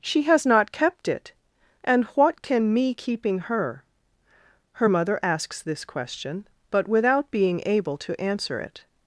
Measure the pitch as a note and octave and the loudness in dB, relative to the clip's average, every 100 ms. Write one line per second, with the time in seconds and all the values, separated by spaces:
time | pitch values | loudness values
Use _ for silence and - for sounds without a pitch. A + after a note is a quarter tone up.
0 | - D4+ D4 D#4+ C4 A3+ G#3 - D#4+ - | 0 -2 4 4 6 4 2 0 0 0
1 | - - - _ _ _ _ _ - B3 | -6 -6 -8 _ _ _ _ _ 0 0
2 | A#3 - D4 - - B3 A3 A3+ C4 B3 | 2 2 2 2 -2 0 2 2 0 -4
3 | - A#3 G#3+ F#3+ F3 A#3 C#3+ C3 _ _ | -6 -4 -2 -4 -4 -4 -4 -8 _ _
4 | _ _ _ _ _ _ _ - A3 F3 | _ _ _ _ _ _ _ 0 2 4
5 | E3+ G3+ F#3 D#3+ - - D#3+ D#3 - C#3+ | 0 -2 0 -2 -4 -10 -8 -8 -8 -8
6 | B2 - C3+ F3 - _ _ G3+ G3 A3 | -8 -10 -10 -10 -12 _ _ -2 2 2
7 | A#3+ C4+ C#4+ A3 F#3+ F3 - G#3 E3+ C#3+ | 4 2 0 0 0 0 0 0 -2 -8
8 | - - G3 G2+ - B2+ - - _ _ | -8 -6 -4 -4 -6 -6 -8 -14 _ _